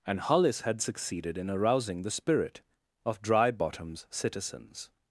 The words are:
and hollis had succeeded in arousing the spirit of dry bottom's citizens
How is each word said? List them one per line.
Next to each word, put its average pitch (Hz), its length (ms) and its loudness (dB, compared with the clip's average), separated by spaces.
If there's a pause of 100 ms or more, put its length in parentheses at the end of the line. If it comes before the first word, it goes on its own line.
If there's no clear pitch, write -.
and 98 140 -2
hollis 160 420 4
had 110 200 -2
succeeded 85 560 -4
in 92 120 -4
arousing 101 540 0
the 104 80 -4
spirit - 500 0 (440)
of 107 160 -2
dry 110 300 6
bottom's 82 580 -4
citizens - 840 -6 (180)